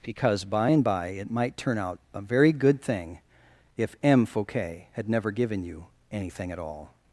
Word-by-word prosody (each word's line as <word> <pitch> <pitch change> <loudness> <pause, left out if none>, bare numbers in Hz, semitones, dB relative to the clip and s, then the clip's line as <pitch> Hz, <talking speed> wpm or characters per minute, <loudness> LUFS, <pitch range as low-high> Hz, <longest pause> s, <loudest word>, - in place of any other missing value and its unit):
"Because, 100 -2 0
by 110 +7 +2
and 155 -2 +6
by, 90 -6 0
it 95 +1 -9
might 120 +2 -2
turn 130 -4 -1
out 90 -4 -5
a 100 - -9
very 130 +10 +5
good 140 -1 +4
thing 90 - -5 0.6
if - - -3
M. 140 -5 +7
Fouquet 90 -5 -5
had 110 -2 -7
never 110 -1 0
given 110 -3 -2
you 85 -1 -12 0.2
anything 95 -3 -7
at 85 - -10
all." 75 -2 -11
105 Hz, 185 wpm, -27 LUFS, 90-120 Hz, 0.6 s, M